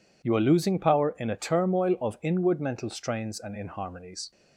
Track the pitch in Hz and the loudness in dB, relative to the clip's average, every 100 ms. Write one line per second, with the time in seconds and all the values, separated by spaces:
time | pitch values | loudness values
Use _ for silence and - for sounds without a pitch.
0 | _ _ 117 110 117 170 190 185 160 147 | _ _ 0 4 6 4 4 2 4 4
1 | 147 - 117 98 - 165 185 180 185 180 | 2 -2 -4 -4 0 0 2 2 2 0
2 | 117 - 156 180 180 165 143 127 117 - | -2 -2 -2 2 2 2 -2 -4 -6 -6
3 | - 113 110 107 104 104 101 - 95 90 | -4 -4 -4 -8 -10 -10 -10 -8 -8 -10
4 | 90 90 - _ _ | -14 -14 -14 _ _